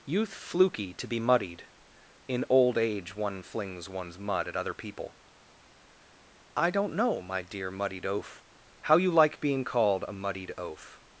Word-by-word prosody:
Youth 195 +7 -1
fluky 110 - +1
to - - -7
be 115 - -2
muddied; 115 -8 +2 0.6
In 125 -1 -1
old 125 -1 +6
age 105 -5 -1
one 100 -3 -4
flings 95 -4 -7
one's 90 -2 -8
mud 100 +1 -2
at - - -7
other - - -2
people. - - -10 1.4
I 170 - +4
don't 200 +2 0
know, 230 +2 +2
my 95 0 -4
dear 95 +1 -6
Muddied 95 -1 -4
Oaf, 100 +1 -5 0.4
How 155 - +7
you 185 +1 +3
like 155 -2 +6
being 140 -3 0
called 105 -6 +2
a - - -8
Muddied 95 -1 -6
Oaf. 85 -3 -10
105 Hz, 160 wpm, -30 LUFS, 95-135 Hz, 1.4 s, How